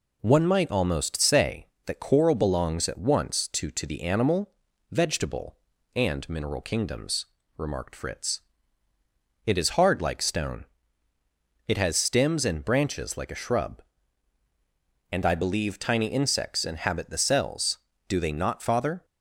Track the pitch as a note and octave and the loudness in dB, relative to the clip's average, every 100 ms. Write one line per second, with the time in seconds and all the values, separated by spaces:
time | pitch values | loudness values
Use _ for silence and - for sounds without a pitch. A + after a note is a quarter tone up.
0 | _ _ G#2 D3 E3+ F#3+ E3 G2 F2+ E2 | _ _ 4 4 6 2 2 2 2 2
1 | - - - C#3+ C#2+ - - _ - - | -2 0 4 4 2 -4 -16 _ -10 -10
2 | - C#3 E3 B2+ G#2 F2+ E2+ E2 - - | 2 4 6 4 4 4 2 0 -4 -2
3 | A2+ C#3 C#2+ - - - D2+ - C#2+ C#2+ | 2 2 2 -4 -4 -4 -4 -6 -6 -6
4 | E2 G2+ C3 F3+ G#3 _ _ _ _ A#2+ | 0 2 2 0 -2 _ _ _ _ 0
5 | E3 - D2 A#1+ - _ _ _ _ A#2 | 0 0 -4 -4 -10 _ _ _ _ -2
6 | A#2 C#2 - D#2+ D2 C#2 - A2+ F#2 B1 | 0 -2 -4 -6 -4 -6 -4 -2 -2 -6
7 | G1+ - - _ _ - D#2 C2+ B1 - | -6 -6 -6 _ _ -8 -6 -6 -8 -10
8 | B1 G#1 - - _ _ _ _ _ _ | -10 -8 -6 -8 _ _ _ _ _ _
9 | _ _ _ _ - F2+ E2 - F#3+ - | _ _ _ _ 0 0 2 4 4 4
10 | D2+ C2 - - C#2+ A#1 - _ _ _ | -2 -2 -4 -2 -4 -6 -14 _ _ _
11 | _ _ _ _ _ _ - G2 F#2 D#2+ | _ _ _ _ _ _ -4 0 2 0
12 | - A#2+ C#3+ E3 A#2 D#2+ D2 B2+ C#3+ - | 2 2 2 2 -2 -2 0 2 0 -4
13 | A#1+ - C#2 - - A#2+ A1 G#1+ _ _ | -8 -8 -8 -10 -2 -2 -2 -10 _ _
14 | _ _ _ _ _ _ _ _ _ _ | _ _ _ _ _ _ _ _ _ _
15 | _ F2+ F2 E2+ F#2 G#2 G#2 F#2+ - A#2 | _ 0 0 2 0 0 -2 -4 -2 0
16 | A2 C3 C#3+ - - - - E2 G2+ E2 | 0 0 0 -2 -4 -6 -6 -4 -4 -4
17 | D#2+ D#2+ - C#3 F2+ - - - _ _ | -6 -4 0 0 0 -4 -4 -4 _ _
18 | _ F#2 D#2+ D2+ G2 - - A#2 C#3+ F3+ | _ 0 0 0 -2 -2 0 0 0 -6
19 | _ _ | _ _